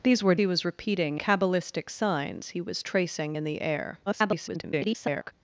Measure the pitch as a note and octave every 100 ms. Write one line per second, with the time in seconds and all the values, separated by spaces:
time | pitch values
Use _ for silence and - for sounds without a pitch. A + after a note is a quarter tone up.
0 | B3+ B3 G3 F3 G3 F3 F3 - - G3
1 | D3+ D3+ - G3 F#3+ F3+ - E3+ - -
2 | G#3+ D#3 C#3+ F#2+ - F3+ F3 F3+ - G3
3 | F3 - D3+ D3+ D3+ D3+ D#3+ D3 - E3
4 | - - G#3 F3+ - - - - G#3+ A#3
5 | - C#3 - _